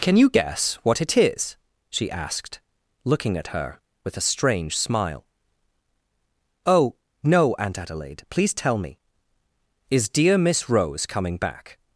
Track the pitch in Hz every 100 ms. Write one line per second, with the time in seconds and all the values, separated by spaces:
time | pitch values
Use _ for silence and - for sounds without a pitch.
0 | - 196 269 113 71 - - - 113 117
1 | 160 247 160 - - - _ _ _ -
2 | 113 87 73 - - - _ _ _ _
3 | 123 151 113 87 - 85 67 - _ _
4 | 98 - - - 139 98 80 - - 113
5 | 90 65 _ _ _ _ _ _ _ _
6 | _ _ _ _ _ _ - 185 127 -
7 | _ _ 147 180 147 - 101 92 90 80
8 | 71 73 _ - 202 - 143 113 78 -
9 | _ _ _ _ _ _ _ _ _ 131
10 | 107 151 165 196 170 170 - 117 82 71
11 | - 104 90 87 92 - - - _